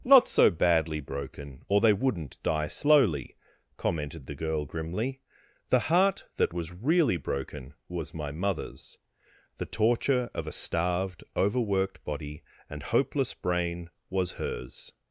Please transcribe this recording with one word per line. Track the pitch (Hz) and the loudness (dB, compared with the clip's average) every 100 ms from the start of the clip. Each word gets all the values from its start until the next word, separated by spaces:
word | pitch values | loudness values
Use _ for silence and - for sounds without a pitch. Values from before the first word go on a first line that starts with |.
"Not | - 269 - | 8 6 6
so | - 120 | 4 4
badly | 82 87 82 78 78 | 6 4 4 2 -6
broken | 69 69 69 - 71 67 - | -4 -6 -6 -8 -10 -12 0
or | 101 | 4
they | 110 | 4
wouldn't | 101 131 87 73 - | 4 0 0 -6 -4
die | 87 78 76 | -2 0 -2
slowly," | - 143 151 107 73 - _ _ _ _ - | -2 4 4 4 0 -8 _ _ _ _ -4
commented | 107 82 73 78 67 | -2 0 -4 -6 -10
the | 71 | -6
Girl | 80 78 | -2 -2
grimly. | 76 80 80 90 127 131 _ _ _ _ _ | -2 -4 -4 -4 -4 -6 _ _ _ _ _
"The | 123 - | -2 2
heart | 170 196 - - - | 2 2 -2 -18 -2
that | 90 | -2
was | 87 82 | 0 -6
really | 87 120 175 139 87 | -4 0 2 2 0
broken | 73 69 65 73 65 - _ | 0 -2 -2 -8 -10 -16 _
was | 87 76 | -4 -4
my | 80 73 | -4 -6
mother's. | 76 101 80 64 62 - - _ _ _ _ _ - | -2 -2 -2 -6 -8 -14 -14 _ _ _ _ _ -8
The | |
torture | 90 - 110 120 - 127 120 | -6 2 2 2 2 0 0
of | 85 78 | -4 -6
a | |
starved, | - - 85 90 90 95 90 - | -8 -4 0 0 0 -2 -6 -6
overworked | - 101 123 107 95 95 - | 0 0 0 0 2 0 -4
body | - 73 73 76 _ - _ | -6 -4 -4 -8 _ -20 _
and | 76 | -8
hopeless | - 120 139 143 131 | 0 0 2 -2 -4
brain | - 90 87 87 87 85 _ _ | -2 0 0 0 -4 -10 _ _
was | 95 90 | -2 -2
hers. | - 73 62 62 - - _ _ | -2 -4 -4 -8 -12 -16 _ _